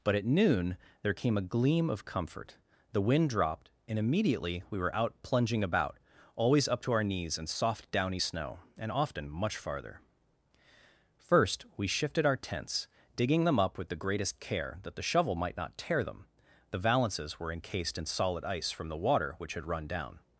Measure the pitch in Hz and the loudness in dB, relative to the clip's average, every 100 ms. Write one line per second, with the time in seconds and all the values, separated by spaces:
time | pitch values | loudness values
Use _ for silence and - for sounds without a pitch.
0 | - 101 104 160 214 104 90 92 - _ | 2 2 4 4 6 4 2 -4 -10 _
1 | 104 98 127 104 92 117 131 165 165 110 | -2 0 2 2 0 2 4 4 0 -4
2 | - 95 85 - - - _ _ _ 107 | -4 -4 -4 -8 -16 -20 _ _ _ 0
3 | 101 147 156 110 80 80 - _ - 110 | 4 4 4 2 0 0 -12 _ -4 0
4 | 110 175 214 110 87 87 - 101 90 107 | 2 2 2 2 0 -4 -4 -2 0 0
5 | 117 - - 127 113 113 95 90 73 - | -2 -4 -2 2 2 2 2 2 0 -6
6 | _ - - - 117 147 - 120 - 113 | _ -20 -14 0 4 4 4 -2 0 2
7 | 104 95 85 82 80 - 113 110 - 101 | 2 -2 -4 -6 -6 -2 -2 -2 -4 0
8 | 95 92 - 85 69 71 - - 110 127 | 0 0 -4 -4 -6 -8 -18 -8 -4 -2
9 | 147 - 71 78 107 - 80 71 57 50 | -2 -4 -8 -4 -4 -4 -6 -6 -8 -16
10 | _ _ _ _ _ _ _ - - _ | _ _ _ _ _ _ _ -20 -20 _
11 | _ _ - 175 104 - - - 101 - | _ _ 4 4 6 0 -10 -6 -2 -2
12 | 147 165 147 131 - 82 - - - _ | 0 2 2 0 -4 -6 -4 -8 -8 _
13 | _ - 123 165 170 127 95 - 87 85 | _ -2 2 4 4 4 2 0 -6 -4
14 | 98 101 98 - - 95 67 87 90 - | -2 -2 -2 -6 -4 -4 -4 -8 -12 -8
15 | - 165 156 87 87 - 82 - - 165 | 0 0 2 -2 -2 -4 -8 -10 -2 -2
16 | 80 76 - _ _ _ _ 98 107 127 | -2 -8 -20 _ _ _ _ 0 2 4
17 | 117 - 76 - 82 85 - 95 85 - | 2 -2 -8 -6 -6 -6 -4 -4 -4 -6
18 | 80 - 95 87 92 95 - - 82 78 | -6 -2 -2 -2 -4 -4 -6 -6 -8 -2
19 | 104 139 73 73 80 87 78 82 76 87 | 0 0 0 -6 -8 -8 -4 -6 -4 -6
20 | 64 82 _ | -6 -12 _